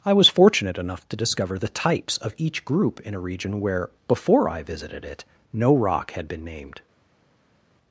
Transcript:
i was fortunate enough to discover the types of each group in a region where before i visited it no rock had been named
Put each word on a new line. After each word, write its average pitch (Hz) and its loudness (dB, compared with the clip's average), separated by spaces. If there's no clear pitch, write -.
i 202 2
was 202 6
fortunate 107 4
enough 90 -8
to - -6
discover 98 -4
the 107 -4
types - -2
of - -6
each 160 -6
group 143 -2
in 104 -10
a 98 -8
region 92 -6
where 92 -2
before 202 4
i 78 -6
visited - -12
it 71 -14
no 120 4
rock 98 0
had 85 -8
been 80 -10
named 78 -14